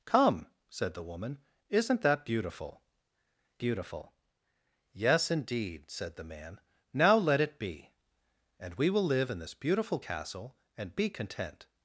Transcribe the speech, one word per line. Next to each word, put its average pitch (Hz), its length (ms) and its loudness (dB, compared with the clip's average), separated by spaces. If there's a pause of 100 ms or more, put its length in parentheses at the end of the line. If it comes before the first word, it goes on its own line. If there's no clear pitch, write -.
"Come," 208 420 4 (220)
said 92 240 -2
the 87 100 -10
woman, 92 360 -8 (300)
"isn't 226 320 2
that 143 240 2
beautiful 90 560 -4 (760)
beautiful?" 95 540 -4 (800)
"Yes, 123 360 2
indeed," 113 600 -4
said 85 260 -8
the 82 80 -10
man, 80 360 -12 (340)
"now 175 240 6
let 151 220 4
it 151 180 -2
be; 90 360 -6 (680)
and 90 160 -10
we 147 140 2
will 202 140 2
live 131 260 2
in 95 100 -6
this 80 140 -12
beautiful 180 460 -2
castle 90 580 -8 (220)
and 95 180 -8
be 208 140 0
content." - 580 -8 (160)